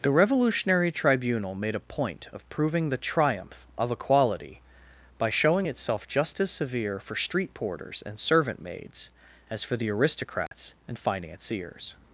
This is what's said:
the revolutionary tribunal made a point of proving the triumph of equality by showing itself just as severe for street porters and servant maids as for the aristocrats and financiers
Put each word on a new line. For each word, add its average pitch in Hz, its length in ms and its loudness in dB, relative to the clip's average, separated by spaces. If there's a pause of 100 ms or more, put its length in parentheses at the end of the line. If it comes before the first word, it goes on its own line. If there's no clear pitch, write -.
the 139 80 4
revolutionary 190 800 4
tribunal 120 600 2
made 104 220 -2
a 104 40 -2
point - 540 -6
of - 160 -14
proving 156 400 0
the 131 80 0
triumph 120 640 0 (160)
of 120 140 0
equality 117 680 2 (600)
by 113 100 2
showing 175 380 4
itself 120 420 -2
just - 320 0
as 196 100 2
severe 117 500 -2
for - 160 -8
street - 360 -2
porters - 540 -6
and 107 120 -8
servant 156 440 2
maids - 480 -10 (400)
as 110 120 -4
for - 140 -2
the 110 140 -2
aristocrats - 840 -2 (160)
and 120 100 -8
financiers 90 1000 -6 (180)